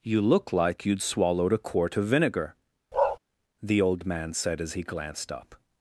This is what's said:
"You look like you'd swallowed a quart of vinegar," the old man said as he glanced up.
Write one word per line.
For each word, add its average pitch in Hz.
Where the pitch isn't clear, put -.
"You 110
look 123
like 87
you'd 101
swallowed 90
a 107
quart 87
of 101
vinegar," 113
the 104
old 92
man 82
said 82
as 82
he 90
glanced 76
up. -